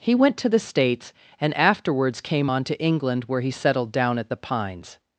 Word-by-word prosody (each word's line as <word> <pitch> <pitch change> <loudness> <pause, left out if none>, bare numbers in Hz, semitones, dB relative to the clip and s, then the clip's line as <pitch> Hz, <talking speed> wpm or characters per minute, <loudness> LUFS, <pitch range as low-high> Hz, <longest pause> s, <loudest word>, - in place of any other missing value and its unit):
He 235 +1 +3
went 275 +1 +5
to 245 - 0
the 225 -1 +4
States, 125 - 0 0.3
and 150 0 +1
afterwards 145 - +2
came 145 -5 -1
on 130 0 0
to 150 - -4
England 135 -7 0
where 130 0 -2
he 130 - -2
settled 130 -3 0
down 120 -1 +1
at 115 - -7
'The - - -5
Pines.' 100 -9 -7
130 Hz, 210 wpm, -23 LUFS, 125-160 Hz, 0.3 s, went